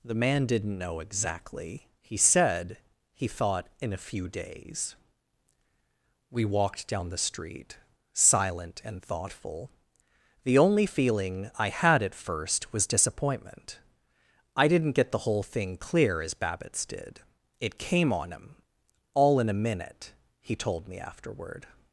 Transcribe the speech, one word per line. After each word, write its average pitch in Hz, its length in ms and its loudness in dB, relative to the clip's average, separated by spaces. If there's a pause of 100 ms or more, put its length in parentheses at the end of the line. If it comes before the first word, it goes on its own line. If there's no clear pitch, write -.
"The 117 120 -6
man 131 320 2
didn't 104 320 0
know 87 200 -6
exactly. - 880 -6 (140)
He - 160 -10
said 92 600 2 (360)
he - 140 -4
thought 98 420 -2 (100)
in 113 140 -4
a - 140 -10
few 92 200 -6
days." - 680 -10 (1400)
We 120 120 0
walked 101 440 0
down 95 220 -4
the 87 100 -6
street - 580 -6 (360)
silent 87 680 2
and 101 180 -10
thoughtful. 87 680 -8 (760)
The 127 140 4
only 208 280 6
feeling 101 760 0
I 107 100 0
had 156 320 4
at 95 140 -4
first - 580 -6
was 107 140 0
disappointment. - 920 -2 (760)
I 139 100 6
didn't 160 260 4
get - 180 4
the - 140 -2
whole 104 180 2
thing 95 340 -4
clear 101 460 2
as 80 100 -6
Babbitts - 540 -6
did. - 340 -14 (400)
It 110 160 -6
came 175 340 2
on 87 200 -4
him - 320 -18 (500)
all 143 280 6
in 110 80 2
a 101 140 0
minute, - 500 -6 (280)
he - 140 -4
told 98 320 -4
me 92 100 -12
afterward. - 720 -12 (260)